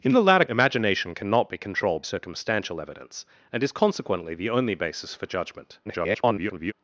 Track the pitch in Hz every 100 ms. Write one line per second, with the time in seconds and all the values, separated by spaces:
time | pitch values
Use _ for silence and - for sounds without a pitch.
0 | - 247 196 190 165 117 135 120 107 95
1 | 90 82 98 117 104 87 101 92 101 80
2 | - 95 - 85 - 107 - 82 73 -
3 | 65 - - _ _ 113 139 - 214 -
4 | 127 92 82 82 104 120 123 87 85 -
5 | - - - 92 85 - - - 107 90
6 | 85 107 120 101 101 92 82 -